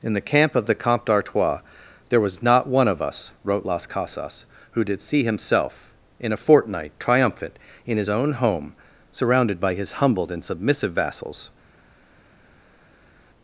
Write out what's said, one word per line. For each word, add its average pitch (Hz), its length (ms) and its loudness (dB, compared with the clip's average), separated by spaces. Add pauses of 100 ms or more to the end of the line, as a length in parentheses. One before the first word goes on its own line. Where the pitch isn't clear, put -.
In 117 100 -2
the 101 80 0
camp 147 340 2
of 117 100 2
the 110 100 2
Comte 120 300 0
d'Artois 98 540 0 (500)
"there 120 100 4
was 98 220 -2
not 120 260 4
one 131 200 4
of 85 140 0
us," - 300 -6 (120)
wrote 101 220 0
Las 87 200 -2
Casas, - 600 -8 (260)
"who 117 120 0
did 98 180 -4
see 147 220 0
himself, 104 680 -2 (260)
in 110 140 -4
a 107 40 0
fortnight, 98 640 2
triumphant, 123 600 0 (280)
in 117 120 -2
his 101 120 -2
own 127 260 0
home, 87 420 -2 (360)
surrounded 120 480 0
by 92 140 0
his 95 200 -8
humbled 92 380 0
and 85 140 -8
submissive 101 480 -4
vassals." - 580 -6 (1900)